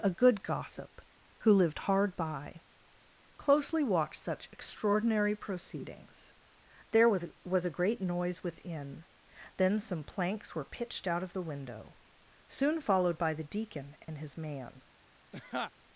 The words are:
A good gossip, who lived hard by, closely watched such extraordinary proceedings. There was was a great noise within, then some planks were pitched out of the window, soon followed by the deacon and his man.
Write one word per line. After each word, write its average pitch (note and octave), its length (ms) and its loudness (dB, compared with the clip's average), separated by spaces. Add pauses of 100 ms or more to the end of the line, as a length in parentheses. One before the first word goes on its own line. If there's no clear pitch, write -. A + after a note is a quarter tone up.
A G3 60 6
good A3 320 6
gossip, - 580 -6 (400)
who G#3+ 140 8
lived F3+ 260 6
hard G3 360 2
by, D#3 460 -6 (760)
closely D4 460 4
watched F3+ 360 2
such - 320 -6
extraordinary G#3+ 840 2
proceedings. - 1000 -10 (560)
There A3+ 180 6
was F3+ 200 2 (180)
was F3+ 220 2
a D#3 100 -4
great G3+ 240 2
noise F3+ 420 -2
within, D#3 640 -8 (520)
then F#3+ 220 4
some E3 240 -4
planks F#3+ 520 -4
were C#3+ 100 -2
pitched - 420 -6
out F3 140 0
of F3+ 120 -8
the F#3+ 80 -4
window, C#3 520 -8 (540)
soon D4+ 340 0
followed F3+ 380 2
by D#3+ 160 0
the D#3 80 -8
deacon D3+ 580 -6
and D#3 160 -8
his D3 180 -8
man. D3 460 -8 (1160)